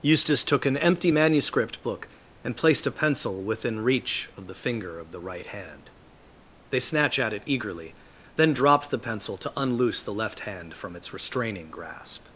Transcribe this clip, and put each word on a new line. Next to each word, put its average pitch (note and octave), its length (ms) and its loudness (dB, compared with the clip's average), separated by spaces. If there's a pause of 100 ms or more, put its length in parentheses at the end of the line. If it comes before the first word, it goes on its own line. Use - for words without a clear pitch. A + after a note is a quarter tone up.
Eustace D3 420 4
took - 220 2
an C3+ 120 2
empty F3 340 4
manuscript D3+ 720 2
book G#2+ 260 -6 (360)
and B2+ 100 -4
placed D#3 320 4
a B2+ 40 2
pencil A2+ 520 0
within A2 380 -2
reach - 560 0
of F#2+ 100 -14
the F#2 80 -12
finger F#2+ 440 -6
of E2 120 -14
the F2 80 -10
right F2+ 280 -10
hand. D#2+ 440 -14 (800)
They B2+ 80 0
snatch D3+ 400 2
at A2+ 140 -2
it G#2 120 -6
eagerly; G2+ 500 -4 (420)
then D#3+ 160 6
dropped C#3+ 380 4
the A#2+ 80 0
pencil G#2+ 400 -6
to - 180 -6
unloose B2 460 0
the G#2+ 100 -6
left G#2+ 280 -4
hand F2 340 -10
from F2 220 -10
its - 180 -8
restraining F#2+ 580 -2
grasp. D#2+ 540 -8 (100)